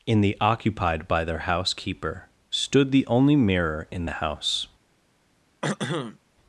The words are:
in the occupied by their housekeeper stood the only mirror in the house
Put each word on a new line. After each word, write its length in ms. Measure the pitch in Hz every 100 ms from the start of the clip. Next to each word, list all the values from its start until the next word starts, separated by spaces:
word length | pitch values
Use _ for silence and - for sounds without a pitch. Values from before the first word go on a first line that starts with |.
| -
in 140 | 110
the 140 | 101 -
occupied 680 | 107 117 113 104 87 82 80
by 160 | 82
their 220 | 82 80
housekeeper 800 | - 87 90 - - 90 82 - - _ _
stood 420 | - - 131 135
the 140 | 135
only 300 | 131 120 139
mirror 520 | 147 104 92 82 78 -
in 160 | 92
the 80 | 80
house 560 | - 80 73 - - - _ _ _ _ _ _ _ _ _ 151 202 127 165 120 - _ _